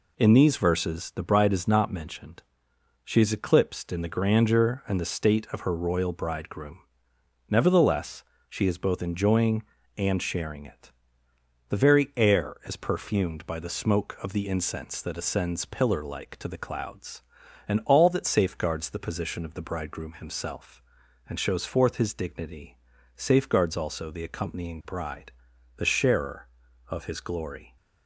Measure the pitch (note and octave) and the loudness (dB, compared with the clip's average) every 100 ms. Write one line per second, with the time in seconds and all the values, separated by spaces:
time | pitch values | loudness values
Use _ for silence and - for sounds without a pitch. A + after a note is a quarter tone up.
0 | _ _ A2 A#2 D3+ - F2 E2 - E2 | _ _ 8 8 8 6 2 2 -2 -6
1 | - - F2 G#2 G#2 F#2+ G2 G#2+ G#2 F2+ | -8 -8 2 4 4 2 2 2 2 -4
2 | D#2+ - E2 - _ _ _ _ _ _ | -10 -14 -16 -20 _ _ _ _ _ _
3 | - A#2 G#2+ A2 - D3+ - - - F2 | 0 4 4 0 4 4 4 -6 -8 -6
4 | E2 - G2 A2 A2 A#2 A2+ B2+ - F#2+ | -4 -2 2 4 4 4 2 -2 -4 -4
5 | E2+ - G#2+ G#2+ - - G2 E2+ F2 F2+ | -4 0 2 2 -2 -6 -4 -2 -2 0
6 | F#2 E2+ E2 D#2 D#2 D#2 D2 C#2+ _ _ | -2 -4 -6 -6 -8 -12 -12 -16 _ _
7 | _ _ _ _ _ G#2 D#3 F3+ B2 D2 | _ _ _ _ _ 4 6 6 4 2
8 | - - _ _ _ - F#2+ E2+ F#2+ F2+ | -4 -16 _ _ _ -2 0 0 -2 -2
9 | F2 E2+ G2+ A2+ A2+ A2 - _ _ - | -4 0 2 4 2 0 -6 _ _ -4
10 | G2 F#2+ - F2+ D#2+ D2 C#2+ - - _ | 0 0 -2 -6 -6 -10 -14 -20 -20 _
11 | _ _ _ _ _ _ _ G2+ C#3+ D3 | _ _ _ _ _ _ _ 2 6 6
12 | C#3+ - G#2+ G2 C#2+ - - - - F2+ | 2 2 4 4 0 -12 -14 -8 -4 -4
13 | - G#2 F2+ D#2+ - E2 E2+ - - G#2 | -2 -2 -2 -4 -8 -8 -6 -4 2 0
14 | - - G2 G2+ G2 F#2 - D#2 - - | 0 -12 -6 -4 -2 -2 -4 -6 -10 -10
15 | F2 E2 - G2+ F2 E2+ - - B2+ E2+ | -8 -6 -4 -2 -2 -6 -8 -2 0 0
16 | D2 C#2+ - - F2+ E2+ - D2 C#2 - | -4 -10 -12 -12 -12 -10 -8 -8 -8 -12
17 | - - _ _ - - - G#2 - C#3+ | -18 -18 _ _ -20 -18 -4 -4 4 6
18 | F3 F3 - - F#2 - F2 D#2+ - E2+ | 6 2 0 0 0 0 -4 -2 -6 -8
19 | - E2+ E2 - D#2+ F2 E2 E2 D#2 - | -8 -6 -6 -6 -8 -10 -8 -8 -8 -10
20 | D#2+ D#2 D#2 - E2+ C#2+ - - _ _ | -12 -12 -12 -8 -8 -10 -16 -20 _ _
21 | _ _ - - - F#2 - C3 B2+ - | _ _ -10 -4 -2 -2 -2 2 2 2
22 | A2 - F2+ - D#2+ D#2 C#2+ _ _ _ | -2 -2 -8 -6 -10 -12 -16 _ _ _
23 | _ - - C3+ - G#2 E2+ E2+ D2+ - | _ -14 2 2 4 2 2 0 -6 -6
24 | D#2+ E2 E2 - G2+ F2+ E2+ D#2+ - F#2 | -10 -8 -10 -8 -8 -6 -8 -10 -8 -8
25 | D2+ D2 - _ _ _ _ - - - | -6 -10 -16 _ _ _ _ -4 -2 2
26 | C3 G2+ C#2 B1+ - _ _ _ - E2+ | 2 2 -2 -10 -18 _ _ _ -10 -8
27 | - - - F2 D2+ C#2+ - _ _ _ | -6 -10 -6 -6 -6 -10 -16 _ _ _